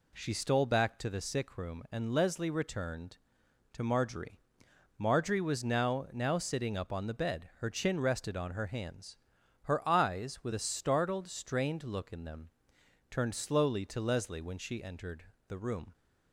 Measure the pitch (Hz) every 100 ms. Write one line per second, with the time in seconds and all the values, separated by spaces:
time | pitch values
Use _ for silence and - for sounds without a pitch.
0 | _ - - 107 - 135 135 117 113 -
1 | 117 98 - 139 - - 87 82 - 113
2 | 113 135 185 170 170 156 151 104 85 82
3 | 87 - _ _ _ _ _ - 117 120
4 | 120 117 - - _ _ - _ _ -
5 | 107 139 165 202 165 135 120 120 123 131
6 | - 120 127 170 - 127 117 98 90 95
7 | 104 117 160 85 87 - 113 - 185 180
8 | 131 120 - 92 90 92 104 123 87 87
9 | - - _ _ _ _ - 147 - 175
10 | 123 90 127 - 120 107 - - - 139
11 | 175 190 180 - - 127 139 160 139 98
12 | - 87 80 78 80 _ _ _ _ _
13 | _ - 120 107 - 147 147 107 98 120
14 | 110 123 - 82 82 92 - 117 95 90
15 | 92 80 85 _ _ 95 117 104 78 -
16 | _ _ _